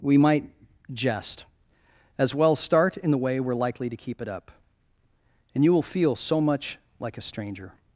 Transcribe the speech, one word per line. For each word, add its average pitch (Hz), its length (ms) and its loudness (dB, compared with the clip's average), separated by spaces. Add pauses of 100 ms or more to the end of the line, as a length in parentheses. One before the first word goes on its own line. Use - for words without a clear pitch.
We 139 160 4
might 147 280 4 (460)
jest 113 540 -6 (720)
as 135 180 0
well 156 200 4
start 170 420 2
in 165 140 -2
the 139 60 4
way 131 220 -2
we're 127 160 -2
likely 123 340 -4
to 113 60 -8
keep - 260 -10
it 113 60 -8
up, 95 240 -12 (1040)
and 135 80 4
you 165 80 6
will 175 100 4
feel 156 340 0
so 156 260 -2
much 147 380 -2 (200)
like 117 180 -10
a 117 40 -12
stranger. 98 520 -12 (220)